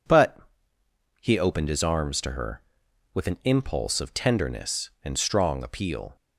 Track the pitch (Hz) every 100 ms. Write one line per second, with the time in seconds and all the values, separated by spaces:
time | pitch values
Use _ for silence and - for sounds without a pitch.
0 | - 165 131 - - _ _ _ _ _
1 | _ _ - 107 90 82 76 76 82 80
2 | 73 71 69 65 55 57 _ _ _ _
3 | _ 95 90 87 131 135 - 71 52 -
4 | 71 - 131 117 69 60 - - - _
5 | - 67 - 104 87 69 62 - 95 64
6 | 50 - _